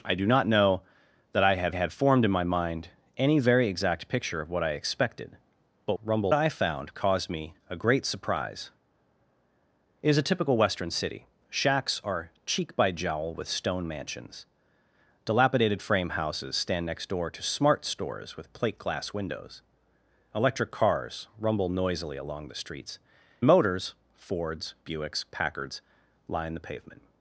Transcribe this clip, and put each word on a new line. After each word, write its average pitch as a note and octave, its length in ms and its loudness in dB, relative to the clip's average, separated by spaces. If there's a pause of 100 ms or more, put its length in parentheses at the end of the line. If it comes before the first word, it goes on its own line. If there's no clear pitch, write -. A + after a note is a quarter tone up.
I G2+ 120 0
do F#2+ 100 0
not A#2+ 220 4
know G2+ 340 6 (520)
that F#2+ 100 4
I G2 120 6
had F2+ 200 -2
had F2+ 200 -2
formed C3 340 4
in G2+ 60 4
my F2+ 120 2
mind E2+ 460 -2 (280)
any D3 220 2
very B2 280 4
exact F2+ 400 -2
picture F2 340 -4
of D2+ 80 -8
what E2+ 140 0
I D#2+ 80 0
expected, - 680 -6 (480)
but G2 180 -2
rumble G#2+ 300 2
I D3+ 160 4
found D2+ 440 -4
caused F#2+ 360 0
me D#2+ 260 -8 (140)
a F2+ 60 -6
great A#2 300 0
surprise. C2+ 640 -6 (1300)
It D3+ 80 2
is D3 80 6
a D3 100 0
typical D3 300 2
western G2 320 2
city. - 360 -6 (240)
Shacks - 540 0
are F2+ 260 -4 (160)
cheek - 300 -4
by G2 160 4
jowl E2 420 -4
with D#2 140 -8
stone F2+ 400 -2
mansions; - 580 -10 (800)
dilapidated A2+ 560 4
frame F2+ 300 2
houses D2 460 -4
stand F2 280 -2
next D#2+ 240 -6
door F2 220 -2
to - 120 -14
smart - 420 2
stores A1+ 500 -8
with - 180 -14
plate - 260 -2
glass D#2 340 -6
windows; E2+ 480 -8 (760)
electric A#2 360 0
cars - 580 0 (100)
rumble G#2+ 300 0
noisily F2 480 -2
along D2 320 -8
the - 120 -12
streets; - 380 -12 (460)
motors, A#2+ 500 4 (200)
Fords, D#2+ 600 -8 (100)
Buicks, D2+ 460 -6
Packards, C#2+ 500 -4 (460)
line E2 280 -4
the D#2+ 120 -10
pavement. - 400 -14 (140)